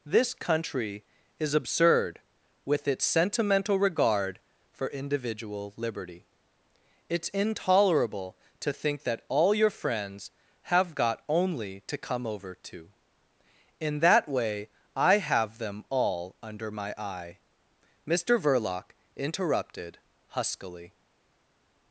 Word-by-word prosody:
This 230 Hz, +11 st, +3 dB
country 130 Hz, -, -2 dB, 0.3 s
is 155 Hz, -2 st, -1 dB
absurd 165 Hz, +2 st, +4 dB, 0.4 s
with 145 Hz, +1 st, 0 dB
its 135 Hz, -2 st, +2 dB
sentimental 200 Hz, +2 st, +3 dB
regard 105 Hz, -, +2 dB, 0.3 s
for -, -, -4 dB
individual 115 Hz, -8 st, -5 dB
liberty. 95 Hz, -7 st, -7 dB, 0.8 s
It's 170 Hz, 0 st, -1 dB
intolerable 185 Hz, -, +2 dB, 0.2 s
to 145 Hz, -, -1 dB
think 145 Hz, 0 st, -3 dB
that 115 Hz, -2 st, -2 dB
all 165 Hz, +9 st, +5 dB
your 215 Hz, 0 st, +5 dB
friends 100 Hz, -, -5 dB, 0.3 s
have 180 Hz, -2 st, +2 dB
got 115 Hz, -1 st, 0 dB
only 150 Hz, -, -1 dB
to -, -, -6 dB
come 125 Hz, -1 st, -4 dB
over 100 Hz, -4 st, -7 dB
to," 85 Hz, -2 st, -15 dB, 0.9 s
"In 150 Hz, -1 st, -2 dB
that 170 Hz, 0 st, +7 dB
way 110 Hz, -6 st, -2 dB, 0.3 s
I 205 Hz, -, +6 dB
have 115 Hz, -, 0 dB
them 105 Hz, -2 st, -7 dB
all 95 Hz, -8 st, -1 dB
under 110 Hz, -1 st, -8 dB
my 105 Hz, -1 st, -6 dB
eye," 90 Hz, -5 st, -8 dB, 0.7 s
Mister 175 Hz, +9 st, +3 dB
Verloc 115 Hz, -, 0 dB, 0.3 s
interrupted 150 Hz, -, -3 dB, 0.3 s
huskily. 90 Hz, -2 st, -5 dB
130 Hz, 110 wpm, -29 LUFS, 105-170 Hz, 0.9 s, that